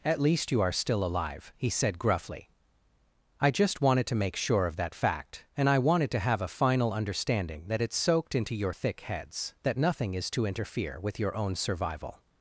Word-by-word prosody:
"At 160 0 +1
least 150 +3 +2
you 120 -5 +3
are 90 -2 +2
still 105 +1 +1
alive," 85 -5 -4
he - - -1
said - - +1
gruffly. - - -1 0.9
"I 140 +1 +5
just 200 0 +2
wanted 130 -3 +4
to 110 -4 0
make 95 - -3
sure 100 -6 +2
of 85 -3 -4
that - - -4
fact, - - -2
and 140 -1 +3
I 140 - +6
wanted 150 +2 +4
to - - -1
have 115 -5 +2
a 95 - -2
final 130 0 +2
understanding 100 - -2
that 110 +2 0
it's 115 0 -1
soaked 165 -2 +2
into 115 -3 -1
your 100 -4 -2
thick - - -4
heads - - -6
that - - 0
nothing 130 - 0
is 90 0 -3
to 120 - 0
interfere 95 -1 -4
with 105 +2 -5
your 100 -3 -1
own 100 -3 -2
survival." - - -4
115 Hz, 205 wpm, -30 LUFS, 95-135 Hz, 0.9 s, I